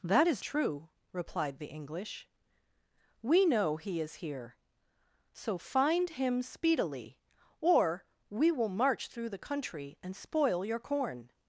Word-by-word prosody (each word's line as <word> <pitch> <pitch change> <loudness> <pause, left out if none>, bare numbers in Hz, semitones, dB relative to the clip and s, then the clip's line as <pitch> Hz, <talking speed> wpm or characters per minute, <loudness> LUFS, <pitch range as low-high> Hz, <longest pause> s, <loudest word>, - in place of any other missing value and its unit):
"That 200 - +6
is 290 - +1
true," 160 - -2 0.2
replied 160 -6 -3
the 150 - -7
English. 155 +7 -8 0.9
"We 335 +11 +6
know 210 - +3
he 170 -1 -4
is 155 0 -5
here. 135 -7 -8 0.8
So 195 -5 -4
find 315 - +2
him 255 -5 0
speedily 330 +5 -1 0.4
or 190 - +4 0.3
we 305 +11 +4
will 235 -9 +1
march 245 +7 +1
through 230 -1 -6
the 195 - -7
country 170 - -6
and 185 +1 -7
spoil 255 - +1
your 225 +2 -2
corn." 235 - -3
215 Hz, 135 wpm, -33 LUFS, -, 0.9 s, That